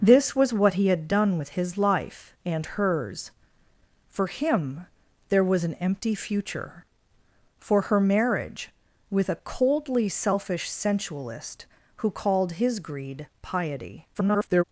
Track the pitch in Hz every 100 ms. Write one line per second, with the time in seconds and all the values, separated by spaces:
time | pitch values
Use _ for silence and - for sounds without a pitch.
0 | 202 262 - 262 269 220 202 180 196 175
1 | 156 202 208 175 143 - 180 185 202 175
2 | - - - _ 175 160 160 - 202 165
3 | 107 - - _ _ _ _ _ _ _
4 | _ - 185 - 311 226 139 143 175 _
5 | _ _ _ 196 185 185 165 - 185 196
6 | 226 208 - 202 - - - 170 _ _
7 | _ _ _ _ _ _ - 202 - 202
8 | 196 202 247 175 90 - - _ _ _
9 | _ 196 190 170 - - 254 294 294 247
10 | 208 - 208 202 - 175 - - 208 202
11 | - 143 123 113 - - - _ _ -
12 | 214 - 208 190 185 170 247 220 160 143
13 | 135 135 147 _ - 180 165 143 90 127
14 | _ - 196 202 - 180 175